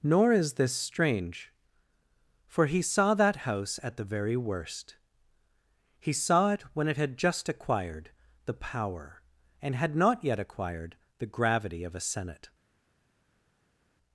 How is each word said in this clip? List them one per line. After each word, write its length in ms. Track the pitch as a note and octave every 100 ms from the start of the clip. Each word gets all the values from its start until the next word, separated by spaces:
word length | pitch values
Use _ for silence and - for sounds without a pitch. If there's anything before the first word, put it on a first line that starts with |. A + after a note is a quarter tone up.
Nor 280 | D3 E3+ A#3
is 220 | A3 D#3
this 200 | - C3
strange; 800 | - - - D#3+ G#2+ F2 - - _ _ _ _ _ _ _ _ _ _
for 180 | -
he 160 | D3+ F3
saw 320 | - - G3
that 340 | G#3 G3+ G3+ C3
House 320 | G2+ G2+ -
at 140 | A#2+ A#2
the 60 |
very 320 | G2+ G#2+ G#2
worst. 600 | B2 A#2 F#2 D#2+ - - - _ _ _ _ _ _ _ _ _ _
He 120 | -
saw 400 | C#3+ - F3 G3+
it 120 | G#3 -
when 140 | D3+ D3+
it 100 | C#3+
had 200 | D3 B2+
just 300 | F3 - -
acquired 640 | - - A2 F2 D#2 D#2+ _ _ _
the 80 | -
power 680 | - - B2+ G#2 F2 C#2+ - _ _ _ _
and 140 | C#3+ B2+
had 220 | D#3+ D3+
not 260 | G3 A#3+
yet 160 | D3 G#2+
acquired 560 | G2 - F2+ E2+ E2 - _ _
the 80 | A2+
gravity 580 | A#2+ A#2 A2+ G2+ E2+
of 120 | F2 F2+
a 40 |
senate. 500 | - G#2+ F2+ D#2 - _ _ _ _ _ _ _ _ _ _ _ _ _ _ _ _